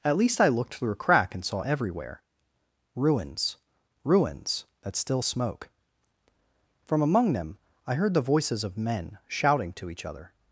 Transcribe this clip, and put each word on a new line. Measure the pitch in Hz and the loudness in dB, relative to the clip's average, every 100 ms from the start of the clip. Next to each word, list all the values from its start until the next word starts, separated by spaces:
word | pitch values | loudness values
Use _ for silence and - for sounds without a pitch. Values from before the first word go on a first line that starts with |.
At | 147 156 | 2 2
least | 233 - | 2 4
I | 190 | 4
looked | 120 117 | 4 -2
through | - 117 | -2 -4
a | 101 | 0
crack | - 165 92 | 4 6 4
and | 90 | -4
saw | - 98 | -4 -4
everywhere | 120 143 107 85 64 - _ _ _ _ _ _ _ 120 | -2 -2 -2 -4 -10 -12 _ _ _ _ _ _ _ 0
ruins, | 147 135 73 - - - _ _ _ _ | 2 2 -2 -6 -6 -6 _ _ _ _
ruins | 131 196 113 69 - - - _ | 2 2 2 -4 -8 -8 -10 _
that | 98 - | -6 -6
still | - 131 | -2 -2
smoke. | - 123 120 80 - _ _ _ _ _ _ _ _ _ _ _ - | 0 -2 -4 -4 -16 _ _ _ _ _ _ _ _ _ _ _ -2
From | 156 | 0
among | 147 208 240 | 2 2 2
them | 110 80 92 _ _ - | 0 -4 -12 _ _ -6
I | 127 | -2
heard | 208 | 2
the | 175 | 0
voices | 127 151 - 113 | 2 0 0 -4
of | 104 90 | -4 -4
men | 110 113 85 95 _ | -2 -4 -6 -14 _
shouting | - 143 143 90 | 0 2 2 -2
to | - 90 | -8 -12
each | 82 80 | -10 -10
other. | 71 - _ _ | -12 -16 _ _